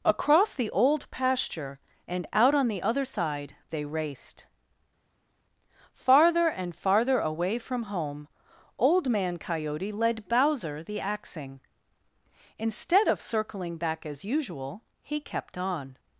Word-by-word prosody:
Across 330 +9 +4
the 245 -5 -2
Old 285 +3 +3
Pasture 245 - -1 0.3
and 180 0 -3
out 245 +7 +6
on 275 -4 +3
the 200 -5 -3
other 275 +8 +1
side 155 - -3 0.2
they 150 -2 -3
raced. 150 -2 -6 1.5
Farther 330 +5 +6
and 180 - -5
farther 225 +6 +3
away 175 +7 -1
from 245 0 -4
home 150 -8 -5 0.5
Old 350 -6 +3
Man 185 -6 0
Coyote 160 +4 -4
led 225 0 0
Bowser 235 - +1
the 210 +5 -5
Axing. 155 -9 -6 1.0
Instead 280 - +2
of - - +2
circling 200 -6 -3
back 160 -1 -3
as 145 +2 -8
usual, 200 - -3 0.2
he 300 +1 -4
kept 290 - -7
on. 165 -8 -4
200 Hz, 125 wpm, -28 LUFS, 160-255 Hz, 1.5 s, out